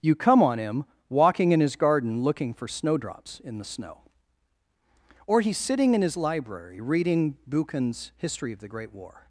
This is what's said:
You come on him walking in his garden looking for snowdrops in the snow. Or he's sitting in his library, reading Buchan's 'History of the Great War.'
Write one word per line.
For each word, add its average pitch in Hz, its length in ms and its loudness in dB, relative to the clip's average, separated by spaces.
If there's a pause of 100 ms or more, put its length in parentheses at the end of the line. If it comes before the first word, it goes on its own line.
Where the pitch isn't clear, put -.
You 156 120 4
come 247 260 6
on 123 160 4
him 113 280 -4 (240)
walking 175 420 4
in 165 80 6
his 147 160 2
garden 123 480 0
looking 139 300 -2
for 120 140 -12
snowdrops - 720 -6
in 113 200 -12
the 98 60 -10
snow. 90 360 -14 (1300)
Or 220 140 4
he's 208 180 0
sitting 262 340 2
in 214 80 4
his 175 160 0
library, 113 640 -6
reading 165 560 0 (100)
Buchan's 135 720 -4
'History 147 340 -6
of 101 80 -12
the 107 80 -16
Great 110 260 -12
War.' 92 260 -18 (120)